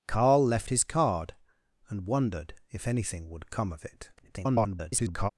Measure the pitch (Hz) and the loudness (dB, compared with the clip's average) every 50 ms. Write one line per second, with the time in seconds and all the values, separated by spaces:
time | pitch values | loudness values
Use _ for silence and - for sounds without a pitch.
0 | _ - - 107 120 131 139 143 139 120 117 113 - - 127 120 - - - 160 | _ 0 2 4 6 8 8 8 6 4 2 0 0 0 0 0 0 0 2 2
1 | 160 123 92 82 80 - - - _ _ _ _ _ _ _ _ _ - 107 101 | 2 2 2 0 -4 -8 -12 -20 _ _ _ _ _ _ _ _ _ -8 -8 -6
2 | 90 101 123 139 135 113 90 80 76 - - - - _ - - - 120 120 123 | -2 -2 0 0 0 0 -2 -4 -8 -10 -16 -20 -18 _ -12 -6 -4 -2 -2 -2
3 | 101 - - 87 82 80 82 78 - - - - 110 95 82 73 - - - _ | -2 -4 -6 -8 -10 -12 -12 -14 -12 -8 -4 -4 -4 -4 -4 -8 -12 -16 -14 _
4 | - - - - - - _ 104 90 135 131 117 110 104 92 85 82 80 - - | -20 -20 -20 -20 -20 -14 _ -6 -2 0 2 2 2 0 -2 -6 -6 -4 -2 -2
5 | 117 98 85 - 98 101 _ | -2 -2 -2 -2 -2 -2 _